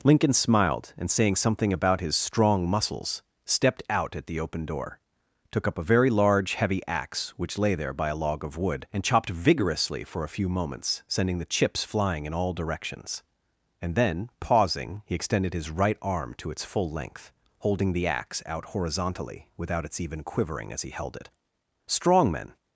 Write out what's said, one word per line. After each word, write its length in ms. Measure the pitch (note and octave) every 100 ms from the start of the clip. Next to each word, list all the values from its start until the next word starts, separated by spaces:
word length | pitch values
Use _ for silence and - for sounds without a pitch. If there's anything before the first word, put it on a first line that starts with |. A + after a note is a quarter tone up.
Lincoln 300 | C3+ D3+ D#3
smiled, 600 | B2 - A2 F2+ A#1+ - -
and 140 | F2+
saying 240 | - G#2+
something 360 | F#2+ A#2 G#2+ G#2+
about 300 | F2+ F#2+ F#2
his 140 | E2+
"strong 520 | - - - G#2+ G2+ F2
muscles," 540 | G#2 - C#2 - - _ _
stepped 380 | - - C3 - -
out 260 | G#2 D#2+
at 100 | D#2
the 140 | C#2+ D#2+
open 260 | D#2+ E2+
door, 340 | D#2 D2+ B1 - _ _ _ _ _
took 160 | A2+ -
up 100 | -
a 60 |
very 260 | D#2+ A#2 C3
large 460 | G#2+ G2+ G2 F#2+
heavy 260 | - G2 F#2+ -
axe 420 | E2 C2+ - - -
which 220 | F2 -
lay 160 | G#2
there 180 | E2+ C#2+
by 160 | C#2+ D#2
a 60 |
log 280 | D2+ D#2 D2+
of 140 | D#2 D2+
wood, 300 | F#2 C#2+ -
and 120 | G2+
chopped 260 | - A#2 -
vigorously 760 | E2+ F2 E3 F#2 D2+ - C#2+
for 200 | - E2+
a 120 | D#2
few 140 | - F#2+
moments, 540 | F2+ D#2+ B1 - - _
sending 300 | - F#2 F2+
the 140 | E2
chips 320 | - - -
flying 420 | - A2 G2 D#2+
in 80 | D2
all 200 | E2 F#2
directions; 680 | F2 D#2+ D#2 - - - - _ _ _ _ _ _
and 140 | F2
then, 380 | E2+ A#2 E2 A#2 _
pausing, 640 | - A#2 F#2+ D2 B1 G2
he 80 | -
extended 400 | F2 - G#2 F#2
his 160 | E2+ D#2
right 280 | D#2+ G2+ A2
arm 320 | - F2 B1+
to 140 | - D#2+
its 160 | D2
full 240 | - A2 F2
length, 420 | D#2 B1+ - - _ _ _
holding 340 | G#2+ G2 G2
the 140 | F2 F2
axe 340 | B1+ - - -
out 180 | D#2+ -
horizontally, 760 | G#2 E2+ D#2+ F2+ F2 B1+ G1+ -
without 300 | - E2+ E2+
its 140 | D2+ -
even 240 | E2 D#2
quivering 500 | D2 - E2 C#2 G#1
as 80 | -
he 80 | C#2
held 260 | - C2+
it. 140 | - - _ _ _ _ _
Strong 460 | - - F3 F#3 B2+
men 220 | C#2 G#1 - _